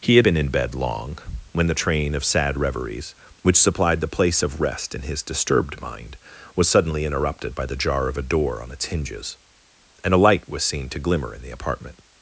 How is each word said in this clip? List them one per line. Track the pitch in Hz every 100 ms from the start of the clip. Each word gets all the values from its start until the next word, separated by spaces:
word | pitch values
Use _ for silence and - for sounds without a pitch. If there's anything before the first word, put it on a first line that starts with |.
He | - 120
had |
been | 113 82
in | 71
bed | 67 62
long, | 65 62 53 58 - - - -
when | 82 85
the | 78
train | - 78 73 73
of |
sad | - - 71 67
reveries, | 71 62 60 55 - - - -
which | 90 90
supplied | 98 90 87 80
the | 82
place | - 90 85
of | 87 73
rest | 73 62 - 62
in |
his | 67 69
disturbed | - 78 - 64 69 -
mind, | 62 55 57 - - - - -
was | 87
suddenly | 107 92 78 76
interrupted | 69 73 - 60
by | 64 65
the | 67
jar | 78 67 65
of | 65
a |
door | 65 80 71 57
on | 60
its | 65 -
hinges, | 82 69 52 - - _ _ _ _ _ _
and | 90
a | 90
light | 104 92 -
was | 71
seen | - 73 65
to | 73
glimmer | 78 85 58
in | 58
the | 62
apartment. | 60 - - 67 - _ _